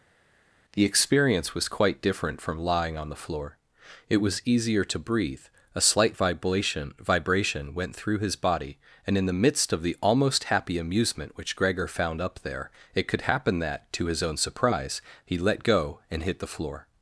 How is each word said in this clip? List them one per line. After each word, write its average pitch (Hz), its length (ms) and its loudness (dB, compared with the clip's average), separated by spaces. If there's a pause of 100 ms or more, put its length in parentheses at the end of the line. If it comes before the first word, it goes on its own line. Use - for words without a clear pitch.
(720)
The 101 120 4
experience 123 680 2
was - 160 -4
quite - 340 2
different 90 400 -2
from 80 200 -6
lying 82 380 0
on 76 120 -8
the 73 60 -8
floor. 73 420 -8 (520)
It 107 80 4
was 101 280 0
easier 113 400 2
to - 140 -6
breathe, 82 440 -2 (320)
a 90 60 -2
slight 113 340 4
vibration 90 840 0
vibration 87 760 0
went 87 220 -6
through 107 240 -2
his 98 160 -2
body, 87 420 -2 (300)
and 98 100 2
in 95 80 2
the 90 140 0
midst - 340 2
of 85 80 -2
the 82 200 -2
almost 131 440 2
happy 92 320 0
amusement 82 580 -2
which - 200 -8
Gregor 92 320 0
found 82 340 -2
up 92 220 -6
there, 67 260 -8 (260)
it 95 120 0
could - 160 -2
happen 120 360 2
that, 76 340 -4
to 90 120 -4
his 85 180 -2
own 78 140 -2
surprise, 82 640 -2 (240)
he 90 120 -2
let 92 260 0
go 80 360 2 (120)
and 80 120 -4
hit 87 160 -2
the - 80 -8
floor. 71 400 -8 (140)